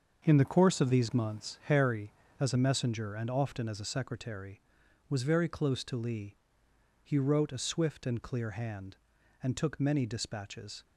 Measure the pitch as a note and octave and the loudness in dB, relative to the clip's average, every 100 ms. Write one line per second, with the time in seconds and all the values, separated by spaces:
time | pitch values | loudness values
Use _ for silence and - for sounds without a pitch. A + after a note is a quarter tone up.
0 | _ _ - D3 C3 - F#3 - C3 B2+ | _ _ 6 6 8 6 6 6 4 4
1 | A2 B2 G#2+ G#2+ - - - C#3+ C3+ A2 | 4 0 -2 -6 -10 -14 0 2 2 -2
2 | G#2 _ _ _ C3+ B2+ C3+ C3 B2 A2 | -10 _ _ _ 0 2 2 2 -2 -4
3 | G#2+ G#2+ A#2 B2+ C#3 - A2+ G#2 G#2 C#3 | -6 -6 -4 -2 -2 -2 -6 -6 -6 -6
4 | B2 B2 - G2+ G2 F#2+ _ _ _ _ | -6 -8 -8 -10 -12 -16 _ _ _ _
5 | _ C#3 C3 E3 E3+ - D3 B2+ - B2 | _ -2 2 2 0 -2 -2 -2 -4 -6
6 | A#2+ A2 G2+ _ _ _ _ _ _ _ | -4 -6 -8 _ _ _ _ _ _ _
7 | _ D3 C3+ D3 D3+ B2 - - D#3+ - | _ 0 2 2 0 -4 -6 0 -2 -2
8 | B2+ A#2 - B2 A2+ G#2 A#2 G#2 F#2+ - | -4 -4 -4 -6 -4 -6 -6 -8 -12 -16
9 | _ _ _ _ C3 B2 D#3 - C#3 D3 | _ _ _ _ -4 -2 -2 0 0 2
10 | A#2+ A#2 - G#2+ G2 - G#2 - _ | 0 -4 -6 -8 -10 -12 -12 -14 _